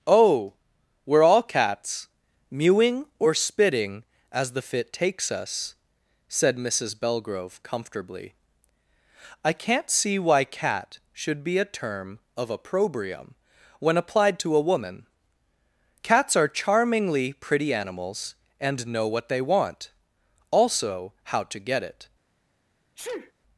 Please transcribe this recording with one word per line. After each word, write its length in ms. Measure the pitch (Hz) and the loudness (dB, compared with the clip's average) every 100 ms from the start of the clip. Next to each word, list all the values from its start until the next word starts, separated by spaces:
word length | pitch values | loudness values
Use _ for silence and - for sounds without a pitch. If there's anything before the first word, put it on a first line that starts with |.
| - | 6
"Oh, 460 | 208 220 135 98 _ _ _ _ _ | 6 8 4 -2 _ _ _ _ _
we're 180 | - 151 | 2 6
all 200 | 160 220 | 8 6
cats, 640 | 233 143 107 101 - - - _ _ _ _ | 4 0 0 -2 -8 -10 -12 _ _ _ _
mewing 560 | 135 165 202 240 247 294 _ | 0 4 6 4 0 -8 _
or 160 | 151 | 0
spitting 680 | 156 - - 208 117 101 101 _ _ _ | 0 -4 2 2 2 -4 -8 _ _ _
as 220 | 123 131 | -4 -4
the 80 | 127 | -6
fit 280 | - 127 - | -4 -4 -4
takes 400 | - 180 185 - | -2 -4 -2 -6
us," 440 | 98 98 - - _ _ _ _ _ _ | -6 -6 -10 -10 _ _ _ _ _ _
said 300 | - 147 123 | 0 0 0
Missus 380 | 123 - 113 | -4 -4 -4
Belgrove 680 | 107 117 117 107 95 92 - | -6 -4 -4 -6 -8 -10 -16
comfortably. 720 | - 120 - 107 92 92 101 _ _ _ _ _ _ _ _ _ - - | -10 -10 -8 -12 -10 -14 -16 _ _ _ _ _ _ _ _ _ -20 -4
"I 100 | 156 | -4
can't 380 | 170 - 254 - | -2 -2 -2 0
see 260 | - 208 196 | -2 0 0
why 260 | 165 143 | 4 4
cat 540 | 135 - 151 101 - - _ | 2 -2 -2 -2 -6 -20 _
should 300 | - - 147 | -10 -6 -6
be 160 | 147 180 | -2 -2
a 60 | |
term 540 | 202 - 120 101 95 104 _ | -4 -6 -8 -8 -10 -16 _
of 140 | - 120 | -10 -6
opprobrium 840 | 107 - 185 202 127 95 80 - _ _ _ _ _ | -8 -4 0 0 -2 -8 -10 -14 _ _ _ _ _
when 180 | 151 170 | 0 0
applied 420 | 175 220 202 180 | 2 4 4 2
to 160 | 170 | 0
a 100 | 151 | 2
woman. 400 | 151 185 95 92 - _ _ _ _ _ _ _ _ _ | 2 -2 -2 -12 -20 _ _ _ _ _ _ _ _ _
Cats 340 | - 226 277 | 2 2 4
are 120 | 190 151 | 2 2
charmingly 840 | - - 214 240 226 196 143 131 | -2 0 2 2 0 0 0 -2
pretty 380 | 139 - 147 151 | -8 -2 0 0
animals, 600 | 113 95 90 90 107 - - _ _ | -2 -4 -8 -10 -10 -14 -16 _ _
and 280 | 139 139 120 | -4 -4 -4
know 200 | 117 110 | -2 0
what 220 | 113 - | -2 -2
they 120 | 131 | -4
want, 500 | 131 190 104 78 - _ _ _ _ _ _ | 0 0 0 -6 -20 _ _ _ _ _ _
also 640 | 180 240 - 113 92 92 _ | 4 4 0 -4 -6 -10 _
how 180 | - 117 | -6 -4
to 160 | 95 104 | -4 -10
get 240 | 104 131 | -6 -4
it. 260 | 87 - - _ _ _ _ _ _ _ _ - 466 427 - _ _ | -6 -14 -20 _ _ _ _ _ _ _ _ -16 -12 -12 -14 _ _